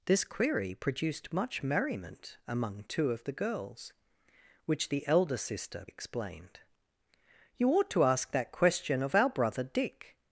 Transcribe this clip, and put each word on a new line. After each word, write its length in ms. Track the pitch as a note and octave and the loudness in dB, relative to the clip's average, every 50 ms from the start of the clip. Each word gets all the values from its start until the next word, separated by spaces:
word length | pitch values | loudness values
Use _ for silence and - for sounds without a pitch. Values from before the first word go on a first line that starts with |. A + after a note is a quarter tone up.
| _ | _
This 180 | - F#3 F#3+ - | 4 2 2 2
query 500 | - - - A3+ D4+ D4+ - G2 F#2 F#2 | -6 -2 -2 0 0 2 0 -2 -4 -6
produced 580 | _ - C#3+ B2 - D#3 D#3+ C#3+ - - - | _ -4 -4 -2 0 -2 -2 -2 -4 -8 -4
much 300 | - F3+ A3+ - - - | -4 -2 -2 -2 -6 -6
merriment 760 | C#3 C3+ C#3+ F3 C4 D4+ F#3+ G2+ F2+ F2 F#2+ - - - - _ _ | -2 0 0 0 0 -2 -4 -6 -8 -10 -14 -14 -16 -18 -18 _ _
among 380 | - A#2+ B2 A#2+ G#2 G2 G#2 G#2 | -4 -2 -2 -2 -2 -4 -10 -10
two 240 | - - - D#3 C3 | -6 -2 0 0 0
of 120 | A#2 A2+ _ | -2 -2 _
the 80 | - | -8
girls, 640 | C3 - G3 A3+ A#3 C#3+ G2 G#2 A2+ - - - _ _ _ _ _ _ _ _ _ _ _ _ _ _ _ | -6 -4 -4 -4 -4 -6 -8 -10 -12 -14 -16 -18 _ _ _ _ _ _ _ _ _ _ _ _ _ _ _
which 240 | - D#3 - - - | -2 -2 -2 0 -4
the 160 | C#3+ C#3+ - | -4 -4 0
elder 320 | - D#3 F3 F#3 D3+ C3+ | 4 4 4 4 4 -2
sister 480 | A2 - - A2 F#2 - - - F2+ F2+ | -4 -4 -6 -6 -6 -8 -10 -10 -12 -12
explained:" 720 | - _ - - - - A#2+ G#2+ F#2 E2+ D#2+ F2 F#2 _ - _ _ _ _ _ _ _ _ _ _ _ _ _ _ _ _ _ _ _ | -12 _ -14 -14 -6 -6 -6 -4 -6 -8 -12 -16 -18 _ -20 _ _ _ _ _ _ _ _ _ _ _ _ _ _ _ _ _ _ _
You 140 | _ B3 B3+ | _ 2 4
ought 200 | D4+ G4 G4 - | 4 4 2 2
to 120 | - F3+ | 4 4
ask 300 | D3 C3 C3 B2+ - _ | 6 6 4 2 0 _
that 180 | - C3+ A#2+ - | -2 -2 -2 -2
question 500 | - - F3 F3+ - - - - C#3 B2+ | 0 4 4 4 4 2 -2 -2 0 0
of 140 | C3+ C#3 - | 0 2 4
our 160 | G3 A#3+ C4+ | 4 4 4
brother 320 | - - A#2+ A2 - - | 2 2 2 2 2 -2
Dick. 540 | B2+ C#3 _ B3+ C#4 - _ _ - - _ _ _ _ | -6 -2 _ -2 -2 -2 _ _ -20 -20 _ _ _ _